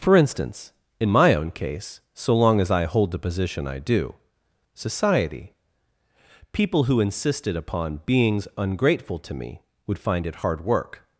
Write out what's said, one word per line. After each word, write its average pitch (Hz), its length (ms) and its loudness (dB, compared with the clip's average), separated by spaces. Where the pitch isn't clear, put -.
For 190 140 6
instance, 127 580 2
in 107 120 2
my 135 240 6
own 78 160 -2
case, 78 500 -10
so - 200 0
long 113 240 6
as 92 120 2
I 90 140 2
hold 98 260 0
the 87 80 -6
position 87 480 -4
I 67 100 -6
do 76 380 -2
society, 120 800 -2
people 185 340 2
who 123 140 2
insisted 104 560 -2
upon 80 500 -6
beings 113 500 2
ungrateful 98 640 -2
to - 140 -12
me 60 280 -10
would - 140 -4
find 87 260 -2
it 85 220 -6
hard 82 180 -2
work. 92 460 -4